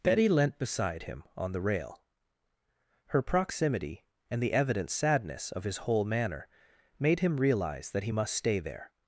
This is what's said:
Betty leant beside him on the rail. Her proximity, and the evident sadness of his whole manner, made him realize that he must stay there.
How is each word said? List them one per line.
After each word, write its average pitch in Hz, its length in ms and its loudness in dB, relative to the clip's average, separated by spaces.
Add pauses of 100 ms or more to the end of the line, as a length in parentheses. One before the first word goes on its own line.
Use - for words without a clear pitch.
Betty 220 240 6
leant 147 300 4
beside 90 460 -4
him 67 200 -10 (140)
on 92 140 -4
the 92 100 -2
rail. 90 400 -2 (1040)
Her 139 140 2
proximity, 139 840 -2 (260)
and 120 120 -2
the 120 120 0
evident 120 360 2
sadness 117 640 -2
of 92 120 -6
his 101 140 -4
whole 110 280 0
manner, 104 420 -2 (520)
made 156 200 2
him 170 180 2
realize 98 540 0
that 98 120 -2
he 113 80 -2
must 107 240 -2
stay 107 260 0
there. 76 320 -8 (160)